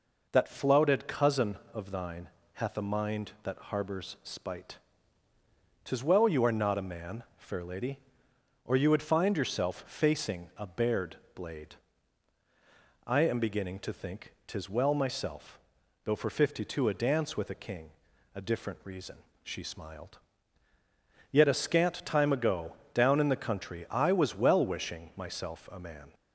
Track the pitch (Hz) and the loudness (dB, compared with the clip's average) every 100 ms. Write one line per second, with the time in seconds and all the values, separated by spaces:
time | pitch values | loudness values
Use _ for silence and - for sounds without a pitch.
0 | _ _ _ 131 - - 135 139 151 135 | _ _ _ 2 2 -2 4 6 6 2
1 | - - 147 135 107 98 - 113 98 95 | 0 2 4 4 0 -2 -10 -10 -6 -6
2 | 87 85 85 _ _ - 110 - 101 104 | -4 -8 -12 _ _ -6 -4 -2 -2 -2
3 | 107 107 104 - - 95 - 101 95 95 | 0 -2 -6 -8 -8 -8 -6 -4 -4 -6
4 | - - - - - 90 - - _ _ | -8 -16 -14 -10 -8 -10 -12 -20 _ _
5 | _ _ _ _ _ _ _ _ - 120 | _ _ _ _ _ _ _ _ -6 -4
6 | 135 190 226 147 117 113 104 98 95 85 | 4 6 6 4 4 4 2 0 -2 -8
7 | 85 113 - _ - 95 87 92 123 135 | -8 -10 -12 _ -8 -6 -6 -6 -6 -8
8 | _ _ _ _ _ _ - 131 147 151 | _ _ _ _ _ _ 0 4 6 4
9 | - 160 190 180 127 - 90 - - - | 4 2 4 2 -2 0 -2 -2 -16 2
10 | 151 151 - 87 87 - 98 - 120 110 | 2 2 -2 -6 -10 -12 -10 0 2 2
11 | 85 - _ - 85 78 76 - _ _ | -2 -10 _ -10 -10 -10 -14 -20 _ _
12 | _ _ _ _ _ _ _ - _ _ | _ _ _ _ _ _ _ -20 _ _
13 | - 131 165 123 113 101 92 95 - 101 | 0 2 2 2 0 0 -4 -6 -8 -8
14 | 87 98 - _ - - - 107 139 147 | -10 -10 -14 _ -8 -8 -4 0 0 0
15 | 135 - 90 76 - - _ _ _ _ | -2 -4 -6 -8 -18 -20 _ _ _ _
16 | - 107 110 - 147 - 107 - 120 92 | -4 -2 -2 2 0 0 -6 0 0 2
17 | 120 156 151 - 98 95 - 90 78 _ | 0 0 -2 -4 -6 -8 -10 -10 -12 _
18 | _ _ _ 98 95 113 - - 98 95 | _ _ _ -12 -4 -4 -4 -10 -12 -12
19 | - - _ _ - - 85 - 78 78 | -12 -16 _ _ -12 -10 -10 -12 -14 -14
20 | 85 - _ _ _ _ _ _ _ _ | -16 -20 _ _ _ _ _ _ _ _
21 | _ _ _ 139 147 127 - 170 175 - | _ _ _ 6 6 4 2 2 2 -2
22 | - 147 147 135 110 90 82 - - - | 0 2 2 2 2 0 -4 -12 -6 2
23 | 123 147 147 135 - 98 - 85 85 120 | 4 4 2 0 -2 -4 -4 -12 -6 0
24 | 151 196 135 92 127 180 110 85 - 82 | 2 2 2 4 4 4 2 -2 -6 -10
25 | 82 - 87 - 87 82 - 95 87 78 | -12 -12 -10 -8 -8 -10 -14 -12 -12 -12
26 | 76 _ _ | -18 _ _